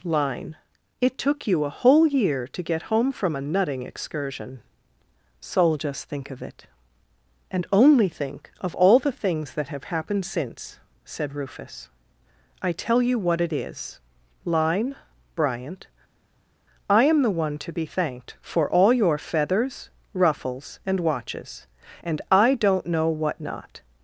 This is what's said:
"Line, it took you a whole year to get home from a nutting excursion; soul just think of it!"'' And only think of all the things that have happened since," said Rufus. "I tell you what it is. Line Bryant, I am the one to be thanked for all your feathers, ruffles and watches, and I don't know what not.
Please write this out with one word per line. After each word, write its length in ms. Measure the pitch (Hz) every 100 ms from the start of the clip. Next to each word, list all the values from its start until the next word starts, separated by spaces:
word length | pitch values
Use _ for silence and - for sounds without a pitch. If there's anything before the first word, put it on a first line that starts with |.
"Line, 520 | 175 156 139 131 139 160 _ _ _ _
it 200 | 254 -
took 260 | 277 294
you 180 | - 165
a 60 | 143
whole 380 | - 240 302 320
year 400 | 277 196 139 123
to 160 | -
get 180 | 170 160 -
home 220 | 220 262
from 240 | - 175
a 60 | 143
nutting 420 | 139 185 175 131
excursion; 800 | 123 - - 156 139 135 113 131 _ _ _ _ _ _ _ _
soul 380 | - - 170 156
just 320 | 147 139 -
think 220 | 143 131
of 100 | 127
it!"'' 240 | 131 - - _ _ _ _ _ _ _ _
And 160 | 185 -
only 380 | 196 277 277 190
think 400 | - 139 - - _
of 120 | 175
all 240 | - 180 247
the 140 | 285
things 420 | - 196 156 151
that 140 | - 143
have 160 | 143
happened 400 | - 165 - 202
since," 540 | 185 175 127 - - - _ _
said 300 | - - 147
Rufus. 540 | 143 135 - 127 - - _ _ _ _ _ _ _
"I 80 | 180
tell 280 | 165 - 240
you 200 | 247 247
what 220 | 175 165
it 120 | 170
is. 460 | 147 123 - - - _ _ _ _
Line 520 | 170 165 160 180 254 269 _ _ _
Bryant, 500 | - 143 123 127 185 - _ _ _ _ _ _ _ _ _ -
I 160 | 202
am 180 | 277 311
the 80 | 247
one 280 | 170 156 147
to 140 | -
be 140 | 160 160
thanked 500 | - 160 127 - -
for 300 | - 175 147
all 220 | 175 202
your 260 | 247 190 151
feathers, 720 | - 160 151 190 262 - - _ _
ruffles 640 | 185 175 143 131 127 - - -
and 140 | 190
watches, 680 | 165 131 - - - - _ _ - -
and 180 | 175 156 -
I 240 | 190 240
don't 320 | 269 202 190 175
know 220 | 165 160
what 320 | 156 151 -
not. 400 | 151 - - - _ _